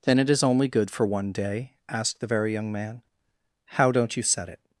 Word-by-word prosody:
"Then 130 -2 +5
it 135 +1 +3
is 145 -2 +5
only 130 +1 +4
good 110 -6 0
for 110 +4 0
one 100 -1 -3
day?" 105 +7 -6
asked 115 -1 -2
the - - -5
Very 110 -2 0
Young 110 0 -4
Man. 110 +3 -8 0.6
"How 125 - +3
don't 120 -3 +1
you 120 - -3
set - - +2
it?" - - -18
115 Hz, 225 wpm, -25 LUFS, 105-130 Hz, 0.6 s, Then